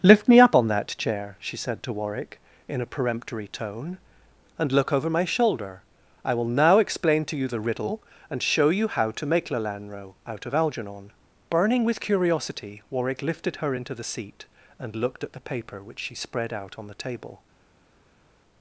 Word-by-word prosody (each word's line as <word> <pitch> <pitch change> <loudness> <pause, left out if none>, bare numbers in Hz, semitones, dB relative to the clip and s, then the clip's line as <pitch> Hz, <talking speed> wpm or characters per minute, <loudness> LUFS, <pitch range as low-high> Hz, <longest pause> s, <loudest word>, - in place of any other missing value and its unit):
Lift 210 +2 +10
me 245 -1 +11
up 245 - +10
on 120 -3 +6
that 105 -1 -1
chair," 100 -2 -4
she - - -6
said - - -5
to - - -5
Warwick 105 0 -6 0.3
in - - -3
a 120 - -3
peremptory 115 -5 -4
tone,' 115 - -8 0.6
and 160 -4 0
look 135 +1 +2
over 145 +4 +1
my 165 +2 +2
shoulder. 120 - 0 0.4
I 125 - +1
will 120 0 -1
now 150 - +6
explain 155 -7 +2
to 155 - -5
you 135 -2 -2
the 120 -2 -4
riddle, 115 - -3 0.3
and 130 -4 -5
show 150 +3 +4
you 200 +7 +2
how 110 - 0
to 130 +7 -6
make 165 +3 +1
Lelanro 100 -3 -6
out 110 -2 -10
of 120 - -6
Algernon." 110 -11 -2 0.4
Burning 215 +9 +3
with 230 -1 0
curiosity, 165 - -1
Warwick 130 +1 -3
lifted 165 +4 -3
her 145 -4 -2
into 125 -1 -6
the - - -10
seat, - - -8 0.3
and 110 - -10
looked 125 +3 -3
at - - -8
the - - -13
paper 120 -6 -8
which 110 +5 -16
she 125 - -5
spread 115 -1 -5
out 100 -3 -9
on 110 -2 -12
the 105 - -12
table. 125 -3 -10
125 Hz, 185 wpm, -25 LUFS, 110-165 Hz, 0.6 s, me